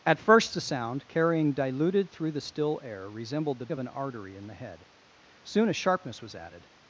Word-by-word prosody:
At 160 -1 +5
first 220 +5 +7
the 175 - -3
sound, 135 -3 -5
carrying 165 -3 +2
diluted 155 +8 0
through 160 -3 -5
the 145 -3 -6
still 150 +2 -3
air, 100 -6 -11
resembled 125 +6 -5
the 125 - -10
of - - -4
an 125 -1 -6
artery 115 -8 -9
in 100 +1 -15
the 110 - -15
head. 90 - -16 0.6
Soon 215 +2 +2
a - - +2
sharpness 185 - -1
was 110 -3 -14
added. 85 -1 -17
140 Hz, 200 wpm, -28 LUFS, 115-160 Hz, 0.6 s, first